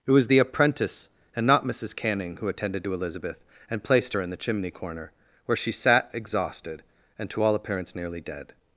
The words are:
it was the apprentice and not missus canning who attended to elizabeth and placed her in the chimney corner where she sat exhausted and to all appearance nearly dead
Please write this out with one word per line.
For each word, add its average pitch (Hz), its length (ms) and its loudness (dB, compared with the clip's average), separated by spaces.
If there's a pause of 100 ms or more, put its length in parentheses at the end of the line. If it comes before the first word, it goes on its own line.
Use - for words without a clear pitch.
it 135 40 2
was 135 160 8
the 131 120 8
apprentice - 680 2 (260)
and 117 100 0
not 135 180 6
missus 117 300 -6
canning 98 440 -4
who 110 100 -4
attended 98 360 -4
to 98 100 -2
elizabeth 87 500 -6 (260)
and 110 140 -4
placed 127 320 2
her 101 80 0
in 90 80 -4
the 90 80 -8
chimney 101 340 -4
corner 80 400 -10 (340)
where 117 120 0
she - 160 -2
sat 123 400 4
exhausted 92 720 -4 (340)
and 107 120 -6
to 107 140 -2
all 107 140 4
appearance 95 400 -4
nearly 85 260 -6
dead 73 320 -12 (220)